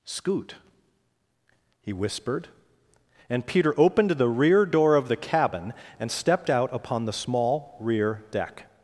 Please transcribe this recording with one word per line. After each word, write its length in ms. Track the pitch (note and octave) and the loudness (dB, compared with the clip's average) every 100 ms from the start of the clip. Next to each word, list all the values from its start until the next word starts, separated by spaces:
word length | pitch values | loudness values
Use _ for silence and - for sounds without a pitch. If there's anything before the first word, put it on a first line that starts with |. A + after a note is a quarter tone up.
"Scoot!" 500 | - - - F#3 - - _ _ _ _ _ _ _ _ _ _ _ _ | -12 -8 -4 -4 -6 -20 _ _ _ _ _ _ _ _ _ _ _ _
he 100 | - | -10
whispered, 540 | F#2 G2+ - - D3 E3+ _ _ _ _ _ _ _ _ | -4 -4 -4 -6 -6 -8 _ _ _ _ _ _ _ _
and 160 | B2 | -6
Peter 300 | - F#3 D#3 D3 | 0 2 2 4
opened 320 | F3 G3+ G#3 | 4 4 0
the 200 | D3+ A#2+ | 2 2
rear 360 | A#2 D3+ G3 | 4 4 4
door 300 | G3 D#3 D#3 | 4 2 4
of 160 | D3 B2+ | 4 2
the 80 | A#2 | -4
cabin 560 | - D#3+ C3+ F2+ F2+ - - - | 0 2 2 -2 -10 -14 -20 -10
and 100 | A2+ | -8
stepped 400 | - - F3+ - | -2 0 0 0
out 220 | B2+ C3 | 0 -2
upon 320 | A#2+ - A#2 | -6 -4 -4
the 80 | A2+ | -4
small 640 | - - B2 A#2+ D3 - - | -6 -4 -2 0 -2 -6 -8
rear 440 | A2+ A2+ G#2+ G#2+ - | -2 0 0 -2 -6
deck. 380 | G#2 E2+ - - _ | -6 -6 -10 -20 _